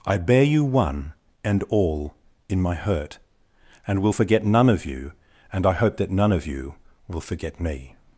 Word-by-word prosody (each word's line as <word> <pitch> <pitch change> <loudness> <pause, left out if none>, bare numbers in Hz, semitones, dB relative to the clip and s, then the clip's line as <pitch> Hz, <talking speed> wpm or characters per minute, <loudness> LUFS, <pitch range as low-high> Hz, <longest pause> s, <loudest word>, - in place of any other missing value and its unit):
I 95 0 +1
bear 125 +9 +5
you 150 +1 +4
one 80 - -1 0.3
and 100 -2 0
all 80 -9 -1 0.3
in 95 - -1
my 90 -1 -1
hurt, 85 -5 -4 0.7
and 100 -1 -1
will 105 +1 +2
forget 110 +1 +2
none 115 +4 +5
of 100 -9 +2
you 70 0 -10 0.4
and - - -3
I - - +5
hope - - +1
that - - -3
none 100 +2 +3
of 85 -2 -2
you 70 -1 -9 0.3
will - - -8
forget - - -9
me. 65 -6 -8
95 Hz, 185 wpm, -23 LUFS, 75-105 Hz, 0.7 s, bear